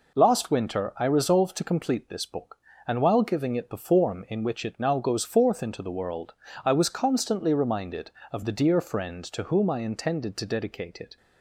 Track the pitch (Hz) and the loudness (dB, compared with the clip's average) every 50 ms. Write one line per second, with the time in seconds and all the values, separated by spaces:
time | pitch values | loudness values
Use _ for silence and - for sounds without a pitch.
0 | _ _ _ 135 160 220 247 - - - 151 127 113 101 - 107 98 - - - | _ _ _ 6 6 6 6 2 0 0 0 0 0 0 -2 -2 -2 -2 -4 -2
1 | 123 135 147 147 139 - 180 185 185 185 - - - - 175 160 - - 131 110 | 0 2 2 2 4 4 4 4 4 2 -2 -8 -4 -2 -2 -2 0 0 -2 -2
2 | - _ 95 90 - _ - - - _ - _ _ - - - - - 120 123 | -2 _ -10 -10 -10 _ -10 -12 -12 _ -20 _ _ -20 -20 -12 -6 -4 -2 2
3 | 135 170 208 247 220 - 185 151 139 127 120 120 - _ - - - - 170 185 | 4 4 4 4 2 2 -2 -2 -2 -2 -2 -4 -4 _ -12 -12 0 4 4 4
4 | 175 120 92 90 95 - 110 110 110 120 113 - - 110 - - 120 135 143 139 | 4 2 -2 -6 -8 -6 -6 -2 -2 -2 -4 -4 -8 -8 -6 -2 0 0 0 2
5 | - 135 120 117 - - - 226 247 254 220 - 131 113 104 - 98 95 90 92 | 0 0 0 0 -2 2 4 4 4 4 2 0 -4 -8 -6 -8 -8 -6 -6 -6
6 | 92 90 85 82 82 - - _ - - - - - 131 135 151 170 - - - | -4 -4 -6 -6 -8 -12 -16 _ -20 -18 -18 -4 0 0 2 2 2 0 0 -2
7 | - 269 269 240 - - 220 196 170 165 151 143 139 123 110 101 95 90 85 82 | 0 0 0 0 0 -2 -4 -2 0 0 2 2 2 0 0 -2 -4 -6 -8 -8
8 | - - _ - - - - 110 98 117 110 101 139 156 175 180 - - - 104 | -10 -10 _ -20 -14 -10 -10 -6 -4 -4 0 2 2 4 4 2 0 -2 -4 -4
9 | 92 87 85 90 87 - - - 104 - 160 196 208 185 147 120 117 110 110 - | -4 -4 -8 -10 -12 -10 -8 -8 -4 0 0 2 2 2 0 -2 -2 -4 -6 -4
10 | - 160 170 160 123 107 98 - 110 92 113 113 104 101 - - 92 85 - - | -4 -2 -2 -2 -4 -6 -6 -6 -6 -4 -2 -4 -4 -6 -8 -10 -10 -10 -10 -14
11 | - - - _ _ _ _ _ | -14 -14 -16 _ _ _ _ _